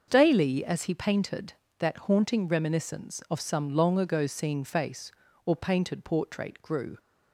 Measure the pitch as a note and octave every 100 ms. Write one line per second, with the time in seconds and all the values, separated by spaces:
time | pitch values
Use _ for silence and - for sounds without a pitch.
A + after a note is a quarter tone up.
0 | _ B3 D#4+ A#3+ C#3+ C3+ - E3+ - F3
1 | - G3+ F#3+ - - _ _ _ D#3+ -
2 | - G3+ G#3+ A#3 F3 E3 D#3 D#3+ - -
3 | - - - D#3+ - D#3 D3 C#3+ F3 F#3
4 | F3+ D#3+ C#3+ - D3+ D3 C3+ E3+ C3+ C3
5 | - _ _ _ - D#3+ - F3+ F3+ C3+
6 | - D#3+ - - - - - D#3 - -
7 | _ _ _